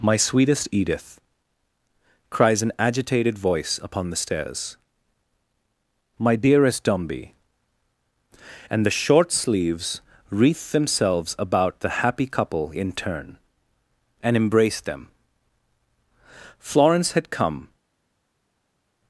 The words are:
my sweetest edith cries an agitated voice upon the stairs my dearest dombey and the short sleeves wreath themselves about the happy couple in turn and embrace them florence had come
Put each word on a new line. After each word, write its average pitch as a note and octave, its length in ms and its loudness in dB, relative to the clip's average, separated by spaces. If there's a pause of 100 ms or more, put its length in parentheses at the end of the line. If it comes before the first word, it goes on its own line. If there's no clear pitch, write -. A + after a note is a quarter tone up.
my A2 140 2
sweetest C3 540 2
edith E2+ 480 -4 (1120)
cries A2 320 2
an A2+ 160 -2
agitated A#2 580 0
voice F2+ 460 -2
upon F2+ 260 -6
the F2 60 -8
stairs - 600 -8 (1400)
my A#2 180 2
dearest C3+ 520 2
dombey E2+ 500 -4 (1300)
and A2 160 0
the G#2 60 2
short E3 420 4
sleeves E2+ 720 -2 (260)
wreath A#2+ 420 2
themselves G2 680 0
about F#2 420 -2
the - 240 -4
happy B2 220 -2
couple D#2 460 -4
in F#2 200 -4
turn F2 460 -8 (840)
and A#2+ 140 0
embrace A2 440 2
them C#2 300 -10 (1500)
florence E3 540 4
had - 180 -2
come D2+ 400 -4 (1400)